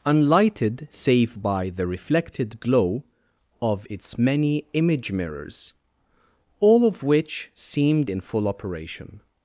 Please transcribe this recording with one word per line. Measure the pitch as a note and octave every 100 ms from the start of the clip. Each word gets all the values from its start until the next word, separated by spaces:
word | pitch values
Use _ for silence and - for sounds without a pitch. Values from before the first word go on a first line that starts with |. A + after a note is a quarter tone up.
Unlighted, | C#3+ D3+ C#3+ E3+ G#3+ - A2 A#2+ D#3
save | - - B2 A#2 G#2
by | G2+ F#2+ F#2
the | F2+
reflected | F2+ F2+ - D#3 E3+ - A2+ -
glow | A#2+ B2+ F2+ A2+ - _ _ _ _ _
of | A#2 G2+ G2+
its | G2+ - -
many | B2 C#3+ D3 D3 -
image | D#3 E3+ D3+ A#2
mirrors, | F#2+ E2+ D2 D2 - - _ _ _ _ _ _ _ _ _
all | G#3 A#3
of | A#3 F#3
which | C#3 D3+ D#3 - -
seemed | - - - C#3+ D#3 B2+
in | F#2+
full | - A2 G#2
operation. | F#2+ G2 E2+ E2 - C2 G2+ _ _